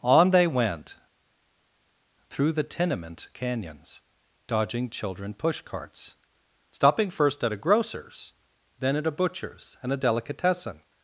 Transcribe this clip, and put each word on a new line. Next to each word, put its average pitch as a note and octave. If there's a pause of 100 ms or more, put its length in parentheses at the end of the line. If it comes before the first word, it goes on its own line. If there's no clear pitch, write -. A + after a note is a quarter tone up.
On D#3
they F3+
went, A2+ (1300)
through D3+
the D3
tenement G2+
canyons, F#2 (460)
dodging A#2
children G2+
pushcarts, - (560)
stopping D3+
first D3
at A2+
a G#2
grocer's, D3+ (460)
then C3+
at D3+
a D#3
butcher's -
and B2
a C#3
delicatessen. C3 (220)